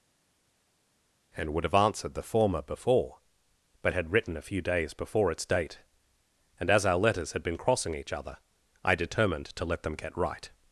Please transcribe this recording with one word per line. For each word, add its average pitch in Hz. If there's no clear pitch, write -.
and 78
would 80
have 78
answered 98
the 71
former 98
before, 107
but 87
had 82
written 90
a 73
few 95
days 85
before 95
its -
date, 87
and 90
as 101
our 90
letters 92
had 82
been 85
crossing 120
each 71
other, 71
I 92
determined 85
to -
let 85
them 78
get -
right. 85